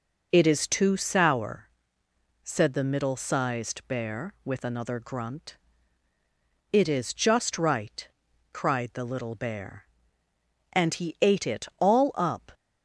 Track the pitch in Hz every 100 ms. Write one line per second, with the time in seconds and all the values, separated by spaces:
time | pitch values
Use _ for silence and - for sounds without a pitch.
0 | _ _ _ 175 160 151 - - 196 190
1 | - 190 165 127 104 - - _ _ _
2 | _ _ _ _ - - 156 135 135 139
3 | 139 131 - 143 127 120 110 - _ 123
4 | 113 110 180 _ 135 127 123 120 117 120
5 | 117 131 117 143 - - _ _ _ _
6 | _ _ _ _ _ _ _ 208 156 139
7 | 117 - 226 233 - - 165 127 107 -
8 | - _ _ _ _ - 165 131 120 -
9 | 123 127 117 113 123 107 95 104 _ _
10 | _ _ _ _ _ _ _ 190 165 -
11 | 170 - 202 202 139 104 - _ 185 233
12 | 277 - 170 120 - _ _ _